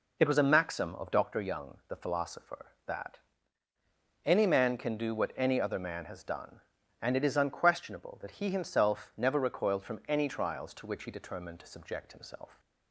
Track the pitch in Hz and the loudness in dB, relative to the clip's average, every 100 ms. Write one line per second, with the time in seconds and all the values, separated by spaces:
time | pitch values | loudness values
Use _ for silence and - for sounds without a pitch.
0 | _ _ 147 143 139 156 165 - 85 - | _ _ 4 6 6 4 4 -4 -4 -4
1 | - 104 101 113 95 78 69 - _ - | 0 2 2 -2 -2 -4 -6 -16 _ -8
2 | 92 87 85 - - - - _ - - | -4 -2 -4 -8 -14 -16 -16 _ -8 -6
3 | - - _ _ _ _ _ _ _ _ | -8 -14 _ _ _ _ _ _ _ _
4 | _ _ - 190 208 143 123 123 120 110 | _ _ 2 4 6 6 4 2 -2 -2
5 | 113 110 101 - 131 127 101 101 92 85 | -2 0 0 2 2 2 0 -2 -4 -6
6 | 82 98 - 76 - - _ _ _ _ | -8 -12 -6 -6 -8 -18 _ _ _ _
7 | 117 127 143 131 143 - 175 170 - 92 | 0 2 2 2 0 4 4 4 -8 -10
8 | - - 98 - 202 190 165 123 107 104 | -10 -12 -14 -6 -2 -2 0 4 4 2
9 | - - 123 143 127 - 104 98 - 110 | -6 -2 0 2 0 0 0 0 -2 -10
10 | - 151 147 - 90 76 76 - 104 101 | -2 0 0 0 -2 -2 -8 -10 -8 -6
11 | - 98 - 92 87 85 - 85 82 80 | -6 -10 -8 -8 -8 -12 -14 -16 -8 -8
12 | - - - - - - _ _ _ | -8 -18 -16 -14 -16 -20 _ _ _